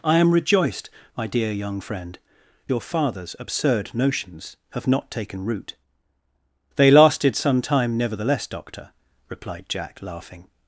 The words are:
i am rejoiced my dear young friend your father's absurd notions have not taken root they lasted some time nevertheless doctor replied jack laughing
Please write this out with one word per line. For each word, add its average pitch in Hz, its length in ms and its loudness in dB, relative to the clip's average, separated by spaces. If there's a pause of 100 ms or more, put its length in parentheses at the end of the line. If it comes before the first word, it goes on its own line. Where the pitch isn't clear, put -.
i 156 140 4
am 170 140 6
rejoiced 170 580 0 (280)
my 113 100 -4
dear 110 240 0
young 101 300 -4
friend 90 400 -8 (500)
your 120 120 0
father's 117 580 -4
absurd 117 560 -2
notions 117 600 -4 (140)
have - 160 -6
not 131 240 0
taken 98 340 -8
root 107 300 -6 (1000)
they 135 140 6
lasted 147 460 6
some 131 240 2
time 120 360 0
nevertheless 117 500 -2
doctor - 440 -12 (380)
replied 90 400 -12
jack - 340 -8
laughing 87 460 -12 (180)